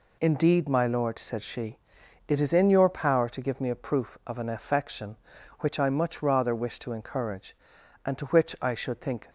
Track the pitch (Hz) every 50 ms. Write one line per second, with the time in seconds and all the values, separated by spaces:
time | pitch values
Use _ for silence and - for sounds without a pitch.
0 | _ _ _ _ 160 165 156 135 165 170 175 175 147 147 135 127 123 120 120 123
1 | 120 117 113 - - - - 107 - - - 123 113 107 117 _ _ _ _ -
2 | - - - _ _ - 147 139 147 139 170 175 190 202 196 190 185 180 185 -
3 | - 147 135 127 120 120 - - 127 135 127 - 131 123 120 - - - 151 139
4 | 117 - - - _ - 117 123 117 113 113 110 - - 143 143 - - - -
5 | 107 101 110 _ _ - - - - - - _ - 147 - - 143 135 135 147
6 | 165 165 - - - 143 135 131 123 120 120 113 120 117 - - - 123 117 110
7 | - - - 135 120 110 98 95 - - - _ _ - - - - - - _
8 | _ 139 135 - 147 131 - 165 156 - - - - 127 120 - - - 120 -
9 | - 139 123 110 - -